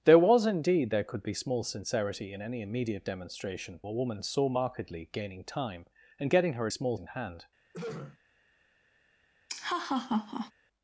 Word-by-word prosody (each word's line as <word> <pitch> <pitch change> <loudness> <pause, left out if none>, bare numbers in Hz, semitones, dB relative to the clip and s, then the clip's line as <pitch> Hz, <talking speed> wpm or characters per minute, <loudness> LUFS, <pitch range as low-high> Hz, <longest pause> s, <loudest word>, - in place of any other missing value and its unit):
There 160 +1 +13
was 225 +5 +8
indeed 180 - +3
there 105 -2 +2
could - - -7
be 105 +1 -4
small 125 +1 -1
sincerity 100 0 -2
in 100 - -9
any 115 +2 -5
immediate 110 -1 -3
demonstration 95 -1 -7
a 105 - -6
woman 115 -3 -2
so 140 +4 +2
markedly 120 -10 -3
gaining 95 -3 -7
time 110 - -5 0.3
and 140 -1 -1
getting 180 -2 +6
her 115 -2 -1
small 125 +2 -1
in - - -13
hand. - - -8
115 Hz, 135 wpm, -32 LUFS, 100-135 Hz, 0.3 s, There